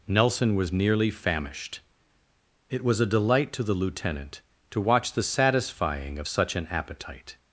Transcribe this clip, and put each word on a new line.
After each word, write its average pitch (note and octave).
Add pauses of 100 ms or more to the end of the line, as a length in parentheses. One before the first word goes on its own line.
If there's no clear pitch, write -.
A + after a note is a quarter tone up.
Nelson A2
was F#2
nearly G#2+
famished; D#2 (880)
it B2+
was A#2+
a A#2
delight A2
to -
the G#2
lieutenant F2 (300)
to A2
watch A#2
the A#2
satisfying E2
of D#2
such -
an E2+
appetite. - (160)